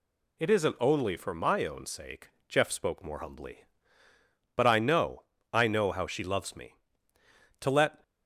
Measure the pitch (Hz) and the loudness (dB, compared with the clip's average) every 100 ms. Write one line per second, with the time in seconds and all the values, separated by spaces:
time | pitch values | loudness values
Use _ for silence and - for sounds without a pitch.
0 | _ _ _ _ 160 208 151 - 120 151 | _ _ _ _ 2 2 2 2 2 2
1 | 113 82 - 85 104 196 90 67 - - | 0 -2 -6 -2 -2 0 -4 -6 -12 -12
2 | 67 67 - _ _ 135 117 - 92 78 | -14 -16 -18 _ _ 0 2 0 -4 -4
3 | 85 76 78 67 65 60 _ _ _ _ | -10 -10 -10 -12 -14 -16 _ _ _ _
4 | _ _ _ _ _ - 120 110 117 165 | _ _ _ _ _ 2 4 4 4 2
5 | 80 65 _ _ _ 113 117 107 101 87 | 0 -6 _ _ _ 2 2 2 0 -2
6 | 82 - 90 98 - - 62 _ _ _ | -6 -6 -4 -4 -4 -14 -18 _ _ _
7 | _ _ _ _ _ _ - 139 151 - | _ _ _ _ _ _ 0 2 2 -2
8 | _ _ | _ _